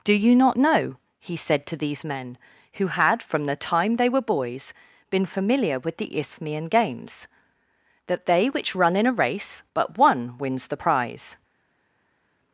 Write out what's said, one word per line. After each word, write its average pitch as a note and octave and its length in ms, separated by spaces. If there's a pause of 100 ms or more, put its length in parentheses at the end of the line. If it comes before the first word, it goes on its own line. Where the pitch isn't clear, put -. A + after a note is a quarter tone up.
Do G#3 120
you A3 200
not B3+ 220
know," G#3+ 400 (220)
he - 160
said D3+ 320
to D#3+ 100
these D3 260
men C3 360 (340)
who G3 140
had E3+ 340
from D3+ 240
the C#3+ 100
time F#3 420
they B3 120
were B3 240
boys C3 400 (380)
been F#3+ 160
familiar G3 520
with E3 180
the - 200
Isthmian D#3 520
games,' D#3 580 (800)
that F3+ 180
they F3+ 240
which - 240
run F3+ 220
in G#3 100
a B3+ 80
race D#3+ 480 (140)
but D#3+ 240
one B2 400
wins C3 300
the C#3+ 120
prize B2 580 (1160)